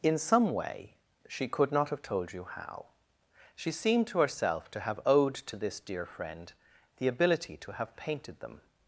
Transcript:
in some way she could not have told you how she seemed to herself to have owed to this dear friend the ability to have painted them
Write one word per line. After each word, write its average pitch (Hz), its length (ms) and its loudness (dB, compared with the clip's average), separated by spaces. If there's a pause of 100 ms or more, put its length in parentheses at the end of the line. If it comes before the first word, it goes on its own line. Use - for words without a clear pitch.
in 160 140 4
some 226 340 4
way - 440 -6 (320)
she - 200 -6
could 139 240 2
not 147 180 2
have 143 120 -6
told 92 320 -4
you 90 220 -8
how - 320 -12 (680)
she - 160 -4
seemed 226 360 4
to 185 120 0
herself 95 520 0
to - 80 -8
have 107 260 -4
owed 139 300 6
to - 220 -10
this 101 240 -4
dear 87 240 -6
friend 82 480 -10 (460)
the 127 80 2
ability 160 500 2
to - 160 -12
have 110 240 -8
painted - 420 -8
them 117 220 -12 (260)